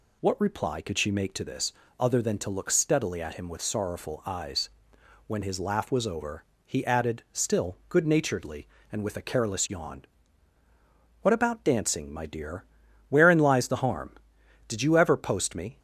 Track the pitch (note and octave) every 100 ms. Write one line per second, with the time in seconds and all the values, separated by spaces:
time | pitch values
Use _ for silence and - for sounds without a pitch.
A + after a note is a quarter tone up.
0 | _ _ F#3+ - G#2 - F2+ D2+ - G2+
1 | G#2+ G2+ F#2+ - E2+ C2 - - _ -
2 | B2+ A#2+ A2+ G#2 - F#2+ - - - D3
3 | G2 F2 E2 - F2 D#2+ - A2 F#2 E2+
4 | - D#2 - F#2 D2 C2+ - _ _ _
5 | - - - G#2+ G2 F#2 F2+ G#2 - C3
6 | A2+ D#2+ D2 D#2 _ _ _ C3 B2 B2
7 | A#2+ A#2 _ - - G3+ F2+ - _ F3+
8 | D#3+ D#3 D#3 G2 D2+ D2+ - _ _ G#2+
9 | G#2 G2 - C3 A2 F#2+ - F#2 D2+ C#2
10 | - _ _ _ _ _ _ _ _ _
11 | _ _ F#3 A3+ A#3+ A3+ - A#2 - -
12 | C#2+ D#2 D#2 D#2 D2 F2 _ _ _ _
13 | _ C#3+ E3+ E3+ C#3+ B2+ - B2+ B2+ D#2+
14 | C2 - _ _ _ _ - A2 C#3 D#3+
15 | E3+ C3+ - G2+ - F#2 F#2+ -